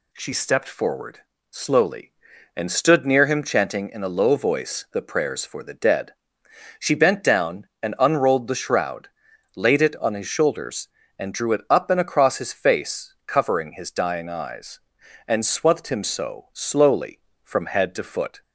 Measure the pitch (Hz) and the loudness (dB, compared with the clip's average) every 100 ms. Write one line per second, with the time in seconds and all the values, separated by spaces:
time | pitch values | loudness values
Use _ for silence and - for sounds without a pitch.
0 | _ - - 123 - 135 - - - 135 | _ -14 -8 -8 0 -2 -2 -4 -4 -4
1 | 113 - _ _ _ - - 131 92 60 | -10 -18 _ _ _ -14 2 2 2 -4
2 | - _ _ - _ - 87 - - 170 | -16 _ _ -20 _ -8 -4 0 4 4
3 | 135 135 143 151 139 113 95 104 98 110 | 4 4 4 2 0 0 0 -4 -8 -6
4 | 95 90 110 139 101 71 64 - - 104 | -4 2 2 2 0 -2 -4 -12 -8 -8
5 | - 90 71 64 - 78 78 69 110 78 | -4 -2 -2 -6 -10 -14 -14 0 2 2
6 | 57 _ _ _ _ - - - - 151 | -2 _ _ _ _ -20 -20 -10 -4 4
7 | 160 208 139 101 85 92 - _ 107 - | 4 4 2 2 2 -6 -18 _ -8 2
8 | 139 156 131 131 117 127 - 117 71 62 | 2 4 4 2 0 -6 0 0 0 -10
9 | - _ _ _ _ - 110 139 151 - | -16 _ _ _ _ 0 2 4 2 2
10 | 117 104 92 - 151 117 62 - - _ | -4 -4 -6 0 2 0 -10 -10 -14 _
11 | _ - 98 95 117 107 _ 160 - 180 | _ -10 -8 -4 0 -2 _ 0 2 -2
12 | 180 - 131 - 120 - 143 87 69 - | 0 2 2 2 -10 0 2 2 -2 -12
13 | - _ - 139 123 92 78 78 87 - | -14 _ -2 -2 0 -2 -4 -12 -8 -4
14 | 87 87 85 85 67 57 - - _ _ | -2 -4 -6 -8 -8 -12 -16 -20 _ _
15 | - - - 110 110 - 160 165 - 117 | -20 -20 -2 -2 0 0 2 2 -2 -6
16 | 95 - 65 50 _ - - 143 147 101 | -4 -6 -8 -8 _ -12 -4 4 4 4
17 | 57 - _ _ _ 101 85 101 92 - | -4 -14 _ _ _ -4 -2 -2 -2 -4
18 | - - 80 - _ | -8 -6 -6 -10 _